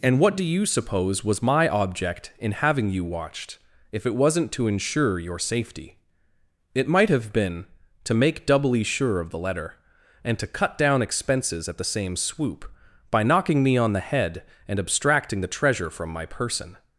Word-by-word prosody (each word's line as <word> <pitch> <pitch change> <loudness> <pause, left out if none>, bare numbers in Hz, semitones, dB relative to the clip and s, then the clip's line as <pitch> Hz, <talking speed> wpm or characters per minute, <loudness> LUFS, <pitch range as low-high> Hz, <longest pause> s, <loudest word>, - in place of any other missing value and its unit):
"And 130 0 +5
what 200 +3 +5
do 190 - -2
you 180 +4 0
suppose 95 - 0
was 105 +1 -1
my 145 +7 +5
object 90 - -3
in 110 -3 -3
having 135 -3 +1
you 95 -2 -3
watched, 85 -2 -9 0.3
if - - -7
it - - 0
wasn't 155 +5 +3
to 125 -5 -1
ensure 100 - 0
your 85 +1 -8
safety?" 115 +6 -4 0.7
"It 130 +1 0
might 190 +7 +5
have 120 -9 +1
been 95 -5 -2 0.4
to 120 -2 +1
make 150 +7 +2
doubly 135 -5 +4
sure 105 -2 0
of 85 -1 -7
the 80 - -9
letter, 90 +1 -6 0.5
and - - -2
to - - -4
cut - - -2
down 140 -4 +4
expenses 110 - -1
at - - -10
the - - -6
same 95 -4 -2
swoop, 90 0 -3 0.4
by 115 - +4
knocking 165 - +4
me 135 -1 +4
on 115 -3 +2
the 95 - 0
head - - -2 0.2
and 100 - -3
abstracting 120 - +2
the 90 0 -4
treasure - - +1
from 85 - -9
my 80 0 -8
person. 95 -1 -5
115 Hz, 185 wpm, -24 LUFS, 95-140 Hz, 0.7 s, And